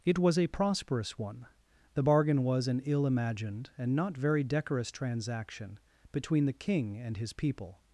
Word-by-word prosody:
It 180 0 +3
was 180 -1 +5
a 175 - +4
prosperous 170 - -1
one. 110 +3 -8 0.5
The 145 - +1
bargain 150 -1 +5
was 130 0 +1
an 125 0 +1
ill 145 -1 +2
imagined 115 -2 -2
and 125 +1 -1
not 170 +4 0
very 145 +2 +2
decorous 140 -3 -1
transaction 115 -4 -6 0.3
between 145 +1 +2
the 135 - 0
King 135 - -1
and 115 -2 -7
his 110 -3 -6
people. 100 - -4
130 Hz, 165 wpm, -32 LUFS, 115-150 Hz, 0.5 s, was